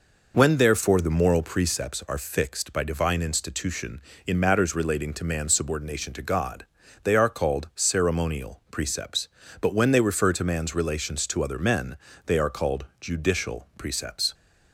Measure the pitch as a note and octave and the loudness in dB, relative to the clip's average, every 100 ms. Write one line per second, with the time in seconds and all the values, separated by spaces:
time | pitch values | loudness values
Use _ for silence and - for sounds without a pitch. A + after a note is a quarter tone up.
0 | _ _ _ A#2 C#3+ D3+ A#2+ A2 - F#2+ | _ _ _ 4 6 6 4 4 4 4
1 | E2+ E2 F2+ E2+ D#2 F#2+ F2 - B1 - | 4 4 4 4 2 -2 0 -2 -6 -10
2 | - D2 - - C2+ - - D#2 D2+ D2 | -6 -8 -4 -4 -4 -6 -6 -6 -6 -2
3 | E2 F2 D#2+ D2+ - - F2+ - A1+ B1 | 0 0 -2 -4 -4 -6 -6 -6 -10 -12
4 | - - - F2+ F#2 G2 F2 E2 D#2+ D2+ | -18 -10 -2 2 4 4 2 0 -2 -2
5 | D2 D2 E2 D#2 D2 - D2+ D#2 D2+ D2 | -4 -6 -4 -4 0 0 0 -6 -6 -8
6 | - B1+ - F#2 B1+ - - _ - - | -10 -10 -2 -2 -2 -8 -20 _ -20 -6
7 | G2+ G#2+ A#2 - D#2 C#2+ D#2 - - F#2+ | 2 4 2 2 -2 -2 -6 -4 0 2
8 | F2 E2 E2 D2 A#1 - _ - D2+ - | 2 2 -2 -4 -8 -16 _ -6 -4 -6
9 | - - - _ - - F2+ G2+ B2 C3 | -6 -8 -8 _ -20 -2 0 4 6 6
10 | G#2+ - G2 F2+ F2+ E2 D#2+ F2 D#2+ D#2 | 4 2 2 2 0 -2 -2 -2 -2 -4
11 | - D2+ - E2+ C#2+ C2 G2+ G2 C2 C#2+ | -4 -6 -4 -2 -2 -2 0 0 -4 -14
12 | - - - E2 D2 - D2 C2+ - _ | -20 -16 0 0 0 0 -2 -2 -8 _
13 | - E2+ E2 F2 - A#1+ - - D#2 - | -8 -2 0 -2 -4 -10 -14 -12 -8 -6
14 | B1+ - - - _ _ _ | -8 -6 -6 -6 _ _ _